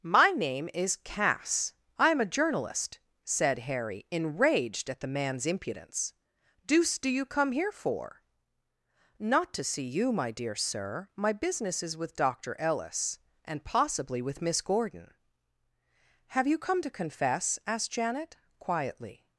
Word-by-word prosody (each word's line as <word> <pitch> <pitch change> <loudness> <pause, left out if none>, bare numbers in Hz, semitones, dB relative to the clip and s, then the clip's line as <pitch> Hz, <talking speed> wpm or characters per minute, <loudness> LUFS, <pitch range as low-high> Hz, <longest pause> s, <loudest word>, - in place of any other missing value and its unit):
"My 170 - +9
name 140 - -2
is 180 +2 +1
Cass. 205 0 +1 0.2
I 305 - +9
am 320 -4 +3
a 220 -6 +1
journalist," 310 +3 0 0.2
said 125 -2 +2
Harry, 125 -5 -4
enraged 160 - +2
at 130 - -6
the 135 -1 -6
man's 135 -2 -1
impudence. 175 +4 -3 0.5
"deuce 335 +4 +5
do 265 - 0
you 270 +1 0
come 285 0 +2
here 350 +11 0
for?" - - -5 1.0
"Not 285 +11 +2
to 140 - -4
see 135 0 -1
you, 195 - +1
my 190 - 0
dear 115 -1 -6
sir. 105 - -3
My 210 +2 +2
business 215 - -1
is 165 -2 -5
with 165 0 -7
Doctor 130 0 0
Ellis, 160 0 -1 0.3
and 155 -2 -7
possibly 135 - 0
with 140 +2 -6
Miss 170 -1 +2
Gordon." 200 - -2 1.2
"Have 260 +1 +2
you 310 +3 +3
come 370 +3 +1
to 290 -5 -5
confess?" 180 - 0
asked 220 +1 -1
Janet, 240 +7 -3 0.2
quietly. - - -5
185 Hz, 145 wpm, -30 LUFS, -, 1.2 s, My